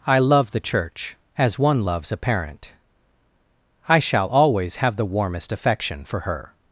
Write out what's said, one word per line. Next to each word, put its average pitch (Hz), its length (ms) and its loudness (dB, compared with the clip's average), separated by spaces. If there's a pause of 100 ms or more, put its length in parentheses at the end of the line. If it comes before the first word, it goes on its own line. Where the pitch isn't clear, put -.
I 131 100 4
love 135 320 4
the 113 100 -4
Church - 560 -6 (220)
as 123 220 0
one 135 260 2
loves 87 260 -4
a 107 60 -2
parent. 85 560 -4 (1120)
I 160 120 6
shall 107 300 2
always 120 480 2
have 120 200 0
the 110 80 -2
warmest 92 480 -2
affection 98 540 -2
for - 160 -6
her. 80 340 -8 (180)